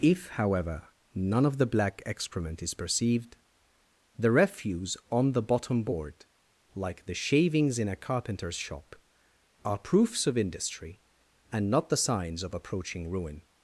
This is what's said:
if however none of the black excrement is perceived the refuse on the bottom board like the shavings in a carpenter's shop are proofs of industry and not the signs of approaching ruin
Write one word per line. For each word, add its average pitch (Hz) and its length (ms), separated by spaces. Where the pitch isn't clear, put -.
if 180 280
however 90 540
none 98 320
of 139 140
the 131 80
black 104 400
excrement 82 560
is 85 100
perceived 117 640
the 117 140
refuse 101 680
on 127 220
the 120 100
bottom 120 400
board 80 420
like 92 300
the 92 80
shavings 151 640
in 113 100
a 95 80
carpenter's 98 600
shop - 400
are 104 140
proofs - 480
of 127 120
industry 90 640
and 104 180
not 139 220
the 143 80
signs 87 440
of 90 120
approaching 87 560
ruin 80 320